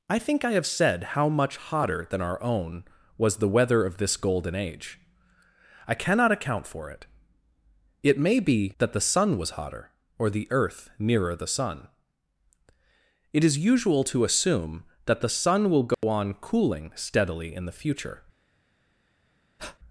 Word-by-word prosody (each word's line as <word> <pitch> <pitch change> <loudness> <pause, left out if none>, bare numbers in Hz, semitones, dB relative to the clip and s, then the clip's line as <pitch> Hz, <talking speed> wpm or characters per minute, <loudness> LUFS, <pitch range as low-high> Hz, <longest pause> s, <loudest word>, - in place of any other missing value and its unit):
"I 215 +4 +1
think 290 +3 -1
I 240 - +1
have 180 -7 +1
said 175 -3 +2
how 145 +1 +2
much 140 -2 0
hotter 150 - -3
than 95 -1 -3
our 85 +1 -5
own 90 -8 -4 0.3
was 110 -2 +2
the 105 -1 +1
weather 120 +1 +4
of 95 -1 -6
this 100 -1 +1
Golden 95 -2 -2
Age. 95 -6 -8 0.9
I - - 0
cannot 215 +5 +3
account 205 - -3
for - - -12
it. - - -18 1.0
It 140 -1 +4
may 185 - +3
be 110 - +1
that - - +1
the - - -2
sun - - +3
was - - -3
hotter, - - -11 0.3
or 110 -2 +1
the 105 +1 -4
earth - - -1
nearer 105 -6 +1
the - - -10
sun. - - -3 1.5
It 150 - +3
is 155 -4 +5
usual 205 - +3
to 120 -4 +1
assume 80 -4 +1 0.2
that - - +1
the - - -1
sun 190 +3 +2
will 145 -5 +4
go 120 -2 -1
on 100 -2 -2
cooling 100 - -2
steadily 80 0 -2
in 90 0 -9
the 85 - -11
future. 145 -2 -6
120 Hz, 160 wpm, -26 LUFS, 95-160 Hz, 1.5 s, is